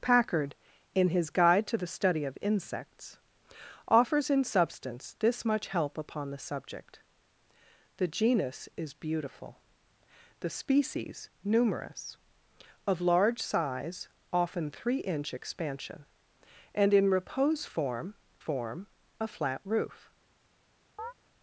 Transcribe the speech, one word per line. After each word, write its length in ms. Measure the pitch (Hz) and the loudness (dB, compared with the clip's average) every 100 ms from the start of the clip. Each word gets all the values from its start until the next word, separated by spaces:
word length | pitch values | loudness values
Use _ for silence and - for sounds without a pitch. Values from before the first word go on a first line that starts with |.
Packard, 540 | - 247 233 165 143 - _ _ _ | 4 2 4 -2 -2 -8 _ _ _
in 160 | 190 185 | 2 4
his 200 | 175 160 | 2 0
"Guide 380 | - 170 185 220 | 4 6 6 2
to 100 | 202 | -4
the 100 | 175 | -4
Study 380 | - 190 160 | 0 2 2
of 120 | 139 135 | -2 -4
Insects", 760 | 208 208 - 113 139 _ - - _ _ _ - - - - | -2 -2 -2 -8 -10 _ -20 -20 _ _ _ -20 -20 -20 4
offers 420 | 226 240 294 285 | 4 6 0 4
in 140 | 277 | 2
substance 720 | 262 196 170 - 127 120 - - | 4 2 2 0 -8 -8 -12 0
this 260 | 220 233 | 0 0
much 220 | 226 214 - | -2 -2 -2
help 300 | 185 147 - | -2 -2 -4
upon 340 | 151 151 143 | -8 -8 -6
the 80 | 139 | -8
subject: 640 | - 143 - - - - _ _ _ _ _ _ _ _ _ - | -6 -8 -6 -14 -14 -20 _ _ _ _ _ _ _ _ _ -4
"The 100 | 175 | -4
genus 600 | - 220 240 131 - - | 2 2 2 0 -6 -14
is 200 | - 156 | -8 -10
beautiful, 640 | - 156 160 147 - 120 - _ _ _ _ _ - - _ | -8 -6 -4 -6 -12 -16 -16 _ _ _ _ _ -20 -20 _
the 100 | 170 | -8
species 800 | - - 277 277 - - - - _ | -6 2 2 2 -4 -8 -12 -18 _
numerous, 760 | 196 220 240 139 - - - - _ _ _ _ - - - | 0 2 2 0 -6 -12 -16 -18 _ _ _ _ -20 -8 -2
of 120 | 170 | 0
large 420 | 175 175 208 233 | 4 4 4 0
size, 680 | - 185 147 127 147 185 - _ _ | -2 -2 -2 -4 -6 -8 -16 _ _
often 380 | 175 175 180 151 | 0 0 -2 -4
three 300 | - 233 262 | -4 -2 -2
inch 340 | - 151 147 | -2 -2 -4
expansion, 720 | - - - 160 139 - - - _ _ _ - - - | -8 -10 -6 -4 -4 -10 -14 -16 _ _ _ -20 -20 -8
and 220 | - 202 | 2 6
in 160 | 202 196 | 6 6
repose 560 | 185 185 - 285 311 - | 2 0 0 2 0 -4
form 480 | - 139 120 170 - _ _ | -2 -2 -2 -6 -12 _ _
form 500 | - 139 117 135 208 _ _ _ | -4 -2 -2 -8 -12 _ _ _
a 80 | 220 | -8
flat 340 | - 143 131 | -2 -2 -2
roof. 460 | 190 226 - - - _ _ _ _ _ _ _ _ - 480 - _ _ | -2 -2 -2 -8 -20 _ _ _ _ _ _ _ _ -12 -12 -12 _ _